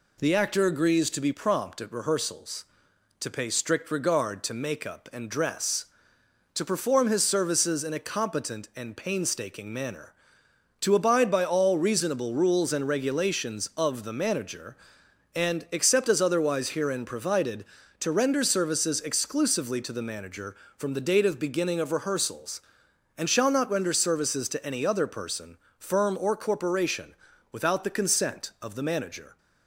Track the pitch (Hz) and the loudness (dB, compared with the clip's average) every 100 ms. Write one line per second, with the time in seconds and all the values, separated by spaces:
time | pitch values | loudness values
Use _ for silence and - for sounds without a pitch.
0 | _ _ 143 190 196 196 190 147 165 165 | _ _ 2 2 2 2 2 4 4 4
1 | 147 - 143 139 214 175 95 - 107 117 | 2 0 -2 0 0 0 -2 -10 -10 -6
2 | 117 156 - 87 - - - _ _ _ | 0 0 -2 -8 -12 -12 -14 _ _ _
3 | _ _ 127 - 117 - - 160 - 151 | _ _ -8 -6 -2 -2 0 0 0 -2
4 | 147 160 113 101 - 113 147 151 101 82 | 2 2 0 -4 -6 -4 -4 -6 -8 -12
5 | - 123 113 117 156 - - - - _ | -14 -12 -6 -2 -2 -2 -4 -4 -6 _
6 | _ _ _ _ _ - 165 185 233 269 | _ _ _ _ _ -6 -2 -2 4 4
7 | 240 214 - 196 175 160 170 156 156 156 | 4 2 2 2 2 2 2 0 -2 -6
8 | - 202 220 151 117 110 104 - 117 107 | -6 -4 -2 -2 -4 -10 -10 -10 -10 -8
9 | 180 190 170 - 101 - 104 120 131 85 | -6 -2 -2 -2 -6 -10 -8 -6 -6 -8
10 | 73 _ _ _ _ _ _ _ 196 202 | -16 _ _ _ _ _ _ _ 2 4
11 | 226 247 233 185 175 180 190 175 185 202 | 6 4 4 4 4 4 4 6 4 2
12 | 165 127 120 123 180 180 165 147 139 147 | 0 -2 -2 2 4 4 2 0 0 0
13 | 135 139 196 - 123 107 - - 160 123 | 0 0 0 0 -4 -6 -8 0 0 0
14 | 107 117 202 175 95 87 80 - - - | -6 -2 -2 -2 -4 -12 -14 -18 -20 -20
15 | _ _ _ 170 175 170 - 170 - 254 | _ _ _ -2 0 -2 -4 0 4 4
16 | 254 180 180 175 151 139 131 156 147 127 | 4 4 4 4 2 0 -2 -2 -2 -2
17 | 117 120 143 202 135 104 - - - _ | -4 -6 0 0 0 -4 -12 -20 -20 _
18 | 165 160 262 277 247 190 160 156 160 143 | 0 2 2 2 2 2 2 0 0 -2
19 | 156 - - 285 285 - 123 127 120 120 | -2 -2 0 2 2 2 0 -4 -4 -6
20 | 113 107 95 101 98 - - _ 143 135 | -6 -8 -10 -10 -10 -12 -20 _ -4 -2
21 | 127 196 202 139 151 139 180 170 156 160 | 4 4 4 0 -4 0 0 0 0 -2
22 | 196 196 - 78 - - _ _ _ _ | -2 -2 -2 -4 -12 -14 _ _ _ _
23 | _ - 165 - 269 277 247 196 180 156 | _ -6 0 4 4 2 2 0 0 0
24 | 180 160 147 139 123 147 147 127 156 202 | 2 0 0 -2 -4 -6 -6 -2 0 0
25 | 151 - 87 - 82 85 _ _ - 190 | -2 -4 -8 -8 -10 -20 _ _ -2 2
26 | 202 190 190 214 - 202 180 185 180 - | 2 0 0 0 0 0 0 0 0 -2
27 | - - - _ _ 117 160 185 202 - | -8 -20 -20 _ _ -2 0 0 -2 -2
28 | 190 - 156 - - _ 113 107 147 165 | 2 2 0 -4 -14 _ -12 -6 -2 -2
29 | 92 82 71 _ _ _ | -4 -12 -16 _ _ _